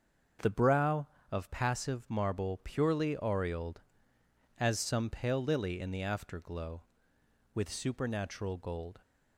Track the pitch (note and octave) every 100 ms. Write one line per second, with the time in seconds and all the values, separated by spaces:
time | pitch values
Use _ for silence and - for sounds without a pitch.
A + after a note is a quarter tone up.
0 | _ _ _ - G#2+ G2+ B2 C#3+ D3 D#3
1 | C#3+ - - G2 - - B2 B2 - B2+
2 | - A2 G2+ F#2+ F#2+ F#2 - - D#3 D3+
3 | D#3 D3 A2+ G2 F2+ E2+ E2+ E2 _ _
4 | _ _ _ _ _ - A#2 A2 - A#2
5 | A2+ - B2 C3+ C3 D3+ F#2+ F2+ F#2 F#2+
6 | F#2+ G#2 - F2 - E2+ E2 E2 - _
7 | _ _ _ _ _ A2 G2+ - C3 A#2+
8 | B2 G#2+ G2 - G2 F#2 F2 E2+ E2+ -
9 | _ _ _